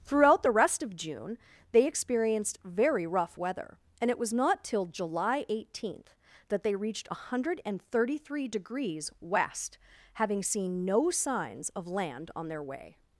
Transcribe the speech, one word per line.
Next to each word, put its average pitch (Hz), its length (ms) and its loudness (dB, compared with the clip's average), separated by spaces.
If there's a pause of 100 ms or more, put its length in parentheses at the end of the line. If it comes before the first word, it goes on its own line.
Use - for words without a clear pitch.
Throughout 285 400 8
the 269 80 6
rest 233 320 4
of 208 140 -8
June 156 420 -8 (340)
they 233 140 8
experienced 220 760 0
very 196 420 0
rough 170 320 -2
weather, 180 420 -6 (220)
and 233 100 2
it 240 80 0
was 226 160 -2
not 294 280 2
till 202 220 -2
July 175 640 -4
eighteenth - 680 -8 (360)
that 202 140 0
they 208 120 2
reached 208 340 -6
one 190 80 -6
hundred 254 440 -2 (280)
thirty 247 300 2
three 285 260 -6
degrees 208 640 -6 (120)
West, - 560 -2 (340)
having 202 300 0
seen 185 420 -2
no 226 260 4
signs 160 600 -4
of 175 180 -8
land 165 480 -4
on 160 140 -6
their 156 120 -6
way. 135 360 -12 (220)